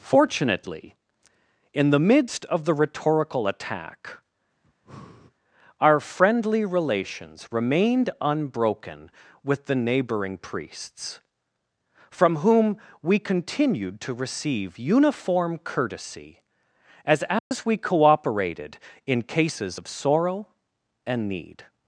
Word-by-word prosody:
Fortunately 290 +3 +1 0.8
in 145 0 +3
the 145 - +6
midst 240 - +4
of 165 -2 -2
the 170 - +3
rhetorical 155 -2 0
attack, 100 - -7 1.7
our 150 -1 +6
friendly 215 +2 +2
relations 100 - -4
remained 175 - +2
unbroken 115 - -3 0.3
with 140 0 -2
the 140 - 0
neighboring 115 -6 -1
priests - - -10 0.9
from 170 -2 +3
whom 220 +3 +4 0.2
we 195 +6 +3
continued 180 - -2
to 130 - -6
receive 120 - -5
uniform 180 - +2
courtesy 75 - -7 0.6
as 155 -1 +3
as 240 +2 -3
we 225 -1 +2
cooperated 150 - +2 0.3
in 130 -3 0
cases 140 - -2
of - - -14
sorrow 175 +8 0 0.6
and 120 -4 -3
need. 90 -5 -10
150 Hz, 95 wpm, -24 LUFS, 115-185 Hz, 1.7 s, the